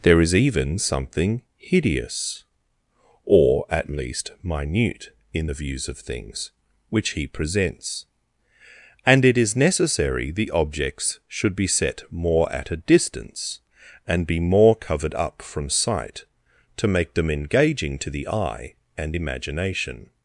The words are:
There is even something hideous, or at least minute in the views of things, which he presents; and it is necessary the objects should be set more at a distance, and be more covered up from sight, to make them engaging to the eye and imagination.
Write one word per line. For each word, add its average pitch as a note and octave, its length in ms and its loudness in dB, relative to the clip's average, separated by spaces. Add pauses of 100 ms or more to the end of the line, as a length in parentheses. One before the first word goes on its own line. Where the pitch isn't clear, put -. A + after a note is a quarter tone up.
There E2+ 180 8
is E2 120 4
even F#2 460 2
something E2 640 -2 (140)
hideous, - 840 -2 (800)
or D2+ 460 6
at - 180 -2
least C2 440 -8 (100)
minute E2 680 -4 (220)
in D#2+ 180 -2
the C#2+ 80 -6
views C#2 340 -8
of C2+ 100 -12
things, G#1+ 540 -12 (360)
which A2 220 -2
he C3 160 -6
presents; F2 800 -4 (1000)
and C3 200 6
it B2 120 6
is A2+ 200 2
necessary D#2 760 0
the G2+ 220 -4
objects D2 720 -2
should F#2+ 300 -2
be G2 100 0
set - 460 -2
more E2+ 400 2
at C2+ 180 -8
a E2 120 -6
distance, - 760 0 (480)
and F2 180 0
be E2 140 0
more G2+ 380 6
covered D#2 380 -4
up - 280 -4
from C#2+ 260 -8
sight, - 580 -4 (500)
to - 100 0
make F2+ 280 0
them E2 140 0
engaging D2+ 720 0
to - 100 -8
the C#2+ 200 -6
eye B1+ 480 -6 (200)
and D#2 200 -4
imagination. C#2+ 960 -6 (140)